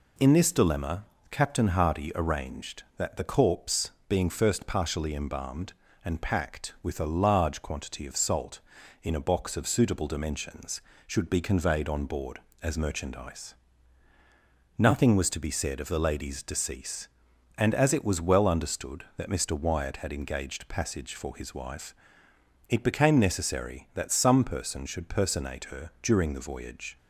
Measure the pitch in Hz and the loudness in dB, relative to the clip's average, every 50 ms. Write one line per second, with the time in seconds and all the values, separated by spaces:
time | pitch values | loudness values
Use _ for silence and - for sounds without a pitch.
0 | _ _ _ - 135 135 147 170 170 - - - 107 82 76 71 69 69 85 101 | _ _ _ 4 6 8 8 8 6 4 4 4 4 4 4 0 -2 -4 -6 -8
1 | 107 _ _ _ _ _ - - - - - - 117 98 85 95 87 82 76 - | -8 _ _ _ _ _ 0 0 0 2 2 2 2 4 4 4 4 4 2 0
2 | 73 80 - 87 82 80 80 71 65 64 - - - - - - - _ _ - | -4 -6 -4 -2 0 0 0 -2 -2 -8 -10 -12 -12 -14 -14 -16 -20 _ _ -6
3 | 98 - - - - - - - 127 92 87 - - - - - - - _ _ | -6 -6 -4 -8 -8 -2 2 4 4 4 4 0 -2 -4 -2 -2 -4 -6 _ _
4 | _ _ 104 95 90 85 - - 113 107 92 - - - - 101 87 - - 90 | _ _ 2 2 2 2 2 2 2 2 2 0 -6 -4 -2 -2 -2 0 -2 -4
5 | 78 78 76 71 73 67 69 67 67 65 65 76 92 - - _ _ _ _ _ | -4 -4 -4 -4 -4 -4 -6 -6 -8 -8 -8 -8 -10 -10 -12 _ _ _ _ _
6 | _ 87 82 80 - - 117 95 69 - - - - - - - - 120 - - | _ -6 -4 -4 -2 -2 0 -2 -2 -4 -10 -14 -14 -14 -14 -8 -8 -8 -4 -4
7 | 82 78 80 87 98 104 104 95 85 76 73 - - - 78 73 - - - - | -4 -2 0 2 4 4 4 4 2 0 -2 -6 -10 -8 -8 -8 -8 -12 -12 -12
8 | 73 67 - - - - 95 76 58 - - - _ _ - - - - - _ | -12 -8 -4 -4 0 0 0 -2 -2 -6 -14 -18 _ _ -20 -20 -20 -20 -20 _
9 | _ 85 82 73 69 - 90 82 - - - 80 76 - - - 120 90 87 - | _ -4 -4 -2 2 2 0 0 0 -6 -8 -6 -4 -2 2 2 2 2 2 -4
10 | 78 73 78 73 76 78 73 - - - - - 82 - - - _ _ - - | -4 -4 -4 -4 -4 -4 -4 -6 -8 -12 -14 -16 -12 -10 -10 -10 _ _ -20 -20
11 | _ - - 110 87 - 98 90 - - 101 90 82 87 78 76 73 78 76 73 | _ -2 -2 -2 0 2 0 0 2 2 2 2 4 2 2 2 0 -2 -2 -4
12 | 73 69 78 69 67 64 - - _ _ _ _ - 82 76 78 78 73 73 - | -4 -4 -4 -6 -6 -8 -10 -14 _ _ _ _ -6 -4 -2 -2 -2 -2 -4 -6
13 | - 67 64 65 64 64 - - - - - _ _ _ _ _ _ _ _ _ | -8 -8 -10 -10 -14 -14 -14 -14 -16 -16 -18 _ _ _ _ _ _ _ _ _
14 | _ _ _ _ _ _ _ _ _ _ _ _ _ _ _ - 104 113 139 - | _ _ _ _ _ _ _ _ _ _ _ _ _ _ _ 4 4 4 6 6
15 | 151 123 107 95 87 - - 80 76 76 - - - 73 67 67 76 - 87 80 | 6 6 6 6 4 0 -2 -4 -6 -4 -4 -2 -4 -4 -4 -6 -4 -2 0 2
16 | 80 78 76 71 71 69 69 69 - - 95 - - - 69 - - - - - | 2 2 0 -2 -4 -6 -8 -10 -10 -6 -6 -6 -4 -6 -8 -10 -10 -10 -10 -10
17 | - _ _ _ _ _ _ _ _ _ _ - 110 107 117 123 131 135 - 147 | -12 _ _ _ _ _ _ _ _ _ _ 2 2 2 4 4 2 2 2 0
18 | - 104 98 82 85 87 92 98 104 95 85 82 73 - - - - 65 69 - | 2 0 0 0 4 6 6 6 6 6 4 2 0 -2 -6 -8 -8 -12 -12 -14
19 | - - _ - 85 - 95 87 - - 82 73 76 82 80 76 69 67 - - | -14 -14 _ -8 -4 -2 -2 -2 0 -2 -2 -2 0 0 0 0 -2 -4 -6 -8
20 | - 71 71 73 73 - 76 69 69 67 - - - _ - - 82 - - 78 | -8 -6 -6 -6 -6 -4 -4 -4 -4 -6 -10 -14 -12 _ -6 -4 -4 -4 -6 -10
21 | 65 - - - - 69 67 - 67 - - 76 64 64 69 76 - - - _ | -10 -12 -12 -10 -10 -10 -8 -10 -14 -10 -10 -10 -8 -8 -10 -10 -12 -16 -18 _
22 | _ - _ - _ _ _ _ _ _ _ _ _ _ 123 113 - 123 - - | _ -20 _ -20 _ _ _ _ _ _ _ _ _ _ -2 0 0 0 2 6
23 | 147 156 156 135 104 90 - - - - - 65 62 62 65 67 - _ _ 90 | 6 8 8 8 6 6 2 0 -4 -4 -4 -6 -6 -8 -12 -14 -18 _ _ -8
24 | 80 - - - - 131 127 131 120 - - 65 - - - 69 69 - - 90 | -4 -2 -2 2 4 6 6 6 4 2 -2 -6 -6 -8 -8 -8 -10 -8 -10 -10
25 | 85 - - 101 98 92 - 80 67 65 65 62 - - 67 67 76 - _ _ | -10 -4 0 0 0 0 0 -4 -4 -6 -8 -10 -12 -12 -12 -14 -14 -14 _ _
26 | - - 117 98 85 78 69 67 65 76 67 62 60 60 62 - - - - _ | 0 2 4 4 4 2 -2 -6 -8 -10 -10 -10 -10 -12 -14 -14 -16 -16 -16 _
27 | _ | _